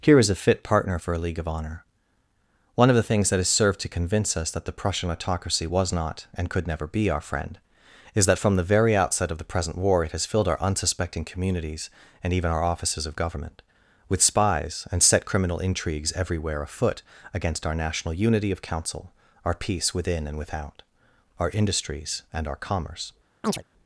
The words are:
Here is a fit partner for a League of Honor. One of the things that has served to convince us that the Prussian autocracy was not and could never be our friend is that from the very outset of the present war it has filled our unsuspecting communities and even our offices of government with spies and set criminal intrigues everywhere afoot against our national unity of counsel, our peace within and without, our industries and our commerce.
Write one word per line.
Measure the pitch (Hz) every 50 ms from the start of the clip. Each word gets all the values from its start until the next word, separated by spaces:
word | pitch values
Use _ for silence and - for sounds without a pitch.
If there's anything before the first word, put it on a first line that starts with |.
Here | - 151 147
is | 135 110 98
a | 95
fit | - - 120 110 - _
partner | - 107 104 - - 92
for | 82 - - 85
a | 82
League | 85 85 80 82
of | 82
Honor. | 82 80 80 78 78 82 85 _ _ _ _ _ _ _ _ _ _ _ _ _ _ _ _ _ _ _
One | - 120 131
of | 123
the | 117 104
things | - 113 104 98 -
that | 101 92
has | 90 -
served | - - 110 101 92 -
to | - 90
convince | - 90 87 85 110 107 104 - -
us | 82 80 -
that | - 85 -
the | -
Prussian | - - - 101 92 - - 87
autocracy | 82 - - - 90 87 - 87 - - 85
was | 82 85 92 95 90
not | 90 85 80 78 - - - _ -
and | - 87 85
could | - 95 85
never | 87 80 - 76
be | 76 - 107 107 95
our | 78 71
friend | - - - 69 - - 87 - _ _ _ _ _ - - - - - _
is | 110 95
that | 95 92
from | - - 104 98
the | 92 87
very | 87 104 107 113 113 107
outset | 98 92 - - - 92 80
of | 82 80
the | 85
present | - - 92 82 87 78 87
war | 92 98 92 87 82
it | 76
has | - 78 -
filled | - - 107 101 95
our | 78 -
unsuspecting | 85 98 98 - - 87 - - 107 90 - 82 78
communities | - - 90 92 98 92 87 80 78 78 80 - - _ - - - _ _ -
and | 87 90
even | 92 87 82
our | 82 78 85
offices | 85 85 - - - - 78 76
of | 80 76
government | - 85 82 - 76 73 76 - - _ _ _ _ _ _ _ _ _ _
with | 95 90
spies | - - - 107 104 104 87 76 78 82 - - - -
and | - 87
set | - - - - -
criminal | - - 98 92 87 87 80
intrigues | 90 92 90 - - 87 78 76 78 78 -
everywhere | 90 92 - 87 78 78 80 76 73 73
afoot | - - - 127 107 - - _ _ - - - -
against | - 95 - 85 78 - -
our | 82 78
national | 80 80 80 78 - - 85 82
unity | 87 107 113 113 104 104 101
of | 92 -
counsel, | - - 87 80 80 - - - - - _ _ _ _ _ _ _
our | 87 85
peace | - - - 95 82 - - -
within | 90 85 92 87 82 76
and | 73 76 76
without, | 73 - - 78 73 71 _ - _ _ _ _ _ _ _ _ _ _ _ -
our | 87 85
industries | - 107 107 104 - - - - 73 78 78 - - - _ _
and | - 80 78 76
our | 69
commerce. | - - - 101 92 80 - - - - - _ _ _ _ _ _ - 214 - - - _ _ _ _